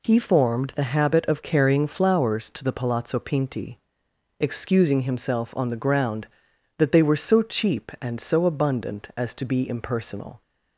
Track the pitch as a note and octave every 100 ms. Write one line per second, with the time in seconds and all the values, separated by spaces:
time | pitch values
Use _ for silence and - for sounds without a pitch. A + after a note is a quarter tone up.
0 | - A3+ - E3+ B2 A#2 C3+ - C3 D3
1 | D3 E3 - D3+ - D3+ C3+ C#3 D3 -
2 | F#3+ F#3 A#2+ G#2+ - - C3 - B2 A#2
3 | - B2 - C#3 C3 A2 G2+ B2 _ _
4 | _ _ _ _ C#3+ - - F#3+ E3+ C3+
5 | B2+ B2+ - A#2+ A#2 - B2 A#2 C3+ C#3
6 | B2 A2 - _ _ _ _ - D3+ E3
7 | D3+ D3+ - A3 A3 - G#3+ A#2 - -
8 | B2 A#2 - D#3+ F3 C#3+ D3 B2+ A2 G#2
9 | - - A#2+ - B2 B2+ B2+ A#2+ - A#2+
10 | - G2 - A#2 _ _ _